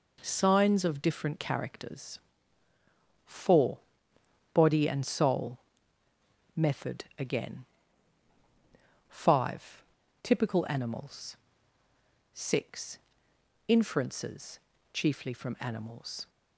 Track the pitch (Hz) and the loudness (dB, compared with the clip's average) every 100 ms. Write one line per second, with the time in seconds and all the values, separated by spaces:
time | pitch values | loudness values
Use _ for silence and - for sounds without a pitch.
0 | _ _ - - 190 196 202 202 180 143 | _ _ -8 2 4 6 6 4 2 0
1 | 165 - 151 - - 127 135 - - - | -2 0 -6 -6 -4 -4 -4 -10 -12 -12
2 | - - _ _ _ _ _ _ _ _ | -14 -18 _ _ _ _ _ _ _ _
3 | _ _ _ - - 170 120 - _ _ | _ _ _ -6 6 6 6 -2 _ _
4 | _ _ _ _ _ - 160 156 147 139 | _ _ _ _ _ 4 6 4 2 -2
5 | 131 - 147 127 - - _ _ _ _ | -4 0 2 2 -4 -10 _ _ _ _
6 | _ _ _ _ _ - 156 - 139 123 | _ _ _ _ _ 0 0 0 -8 -10
7 | - - 131 123 123 131 127 _ _ _ | -14 -10 -4 -4 -6 -12 -16 _ _ _
8 | _ _ _ _ _ _ _ - _ _ | _ _ _ _ _ _ _ -20 _ _
9 | _ - - 143 120 - - - _ _ | _ 0 4 4 2 -8 -16 -20 _ _
10 | _ _ - 226 220 185 - 139 120 120 | _ _ 0 0 2 0 0 -4 -4 -8
11 | 143 - - - _ _ _ _ _ _ | -10 -16 -16 -18 _ _ _ _ _ _
12 | _ _ _ - - 143 - - - - | _ _ _ -14 -2 -2 -2 -14 -14 -16
13 | _ _ _ _ _ _ - 233 214 151 | _ _ _ _ _ _ 2 2 4 0
14 | 127 - - - - - _ _ _ - | -2 -6 -10 -10 -18 -20 _ _ _ -4
15 | 156 135 135 120 127 117 127 110 113 117 | -4 -4 -10 -8 -10 -6 -8 -8 -10 -14
16 | - - - _ _ | -14 -12 -14 _ _